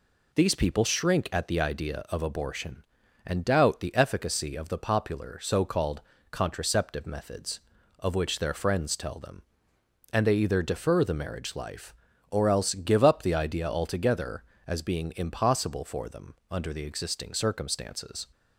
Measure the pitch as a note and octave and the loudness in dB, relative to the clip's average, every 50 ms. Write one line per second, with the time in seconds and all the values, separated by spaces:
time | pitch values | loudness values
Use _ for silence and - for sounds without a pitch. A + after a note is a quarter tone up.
0 | _ _ _ _ _ _ _ - E3+ F#3 - - A2 F2+ - G#2+ F#2 - - - | _ _ _ _ _ _ _ 4 4 4 4 2 2 2 4 4 4 4 2 2
1 | - F3 F#3 E3 - - - F2 E2+ - F2 E2 D#2 D2 D2 - D#2+ D2 C#2+ C2 | 2 4 4 2 2 0 -2 -2 0 0 0 2 2 0 0 -2 -4 -4 -4 -6
2 | - - - E2 D#2+ D#2 C#2+ D#2 D2 C2 C#2 - - E2 B1+ - - _ _ _ | -6 -4 -2 -2 -2 -2 -2 -4 -6 -4 -6 -8 -8 -10 -12 -14 -20 _ _ _
3 | _ _ _ _ _ - F#2 F2+ E2+ - C3 D#3 C#3+ A2 - - - F2 - A#2+ | _ _ _ _ _ -2 -2 0 2 4 6 8 8 6 6 2 -6 0 4 4
4 | C#3 - - F#2 - E2+ - - - D2 C#2 D2+ D#2 - F2+ E2+ - - A2 G#2+ | 4 4 2 -4 -4 -4 -4 -4 -4 -4 -6 -8 -6 -6 -6 -6 -2 0 0 0
5 | - - E2 C#2 - B1+ - - - - - G2 F#2 - - F2+ D#2 D2 D2 - | 0 -4 -8 -8 -8 -12 -14 -10 -4 0 2 2 2 2 0 -2 0 -2 -4 -8
6 | _ _ _ _ _ _ - - F#2+ E2+ - - F#2 - - G#2+ - - - - | _ _ _ _ _ _ -2 -2 -2 -2 0 -4 -4 0 0 0 0 0 -8 -10
7 | - D#2+ D2+ - - - B1 - - - - - _ _ _ _ _ _ _ _ | -8 -8 -10 -10 -10 -12 -14 -12 -10 -10 -12 -12 _ _ _ _ _ _ _ _
8 | - F#2+ F2 F#2+ F2 - - - E2+ D2 D2 - - G2+ G2 F#2 D2+ D2 - - | -2 0 2 2 0 0 0 -2 -2 -2 -2 0 2 2 2 2 0 -2 -4 -4
9 | - D2 - - E2+ E2+ - - - _ _ _ _ _ _ _ _ _ _ _ | -4 -8 -8 -8 -12 -14 -16 -18 -20 _ _ _ _ _ _ _ _ _ _ _
10 | _ _ - A2+ G#2+ A2 G#2 G#2 G#2+ F#2+ G2+ F#2+ E2+ - - - - D#3+ E3+ F3+ | _ _ 0 2 4 6 4 4 4 4 4 2 2 0 -2 0 2 2 4 4
11 | D3+ - E2+ D2 C#2+ - - - - - - - - G#1+ G1+ - - - - _ | 4 2 0 -2 -4 -6 -8 -8 -10 -8 -8 -8 -8 -8 -10 -14 -16 -20 -20 _
12 | _ _ _ _ _ _ - G#2 G#2 G#2+ G2+ G2+ G2 - - G2 F2 - G#2+ G#2+ | _ _ _ _ _ _ 2 4 6 6 6 4 4 0 -4 -4 2 4 6 8
13 | B2 D3+ D#3 - - F#2 E2 D#2+ D#2 D#2 D#2+ E2 E2 D#2 A1+ E2+ E2+ - - F2+ | 8 6 6 4 0 0 2 2 0 -2 -2 -4 -2 -2 -2 -2 -2 -2 -4 0
14 | F2 B2 A#2 F2+ D2 B1 G#1+ - - _ _ _ _ - F2 E2 D#2+ - F#2 E2 | 2 2 0 0 -2 -8 -8 -12 -14 _ _ _ _ -4 -4 -4 -2 -2 -2 -2
15 | E2 D#2+ D#2 - F2 D#2+ - - A2 A#2+ C3 - - - C#2+ C#2 - - - D2 | -4 -6 -4 -4 -6 -6 -2 0 2 2 2 2 -2 -6 -6 -6 -8 -6 -6 -8
16 | A1 A1+ - G#1 G1+ - - _ _ _ F#2+ F#2 E2+ E2 D2+ D2+ D2 D2+ D2 - | -8 -8 -12 -14 -16 -16 -20 _ _ _ -4 -4 -4 -4 -6 -6 -6 -6 -6 -6
17 | E2+ E2 - - - - - - - A2 G#2 - D#2 D2 - - A#1 G#1 - - | -6 -6 -6 -8 -8 -8 -4 0 0 0 0 -2 -4 -6 -6 -6 -6 -10 -10 -10
18 | - - - - - _ _ _ _ _ _ | -12 -10 -10 -12 -12 _ _ _ _ _ _